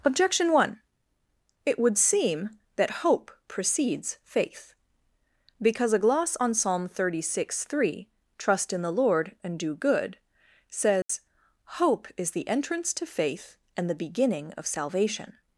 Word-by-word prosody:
Objection 355 +4 +4
one: 255 -7 +4 0.8
It - - +1
would 235 -2 +3
seem 210 - +4 0.2
that - - 0
hope - - +3 0.2
precedes 295 -6 0
faith. - - -3 0.9
Because 225 +1 +2
a 215 - +6
gloss 290 +11 +2
on 245 -2 +2
Psalm 185 -5 +1
thirty 180 -3 -2
six - - -2
three, 250 -7 -1 0.3
"Trust 200 -1 +1
in 185 -2 -3
the 170 -1 -3
Lord, 200 -5 +2
and 175 -3 -7
do 155 -2 -3
good," 275 - 0 0.5
says: 195 -5 +1 0.6
"Hope 350 - +2
is 180 -2 -2
the - - -5
entrance 340 - -1
to 340 - -5
faith 340 - -4 0.2
and 180 -1 -3
the 170 0 -4
beginning 165 - -1
of 155 - -13
salvation." 185 +9 -2
215 Hz, 140 wpm, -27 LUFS, 180-270 Hz, 0.9 s, a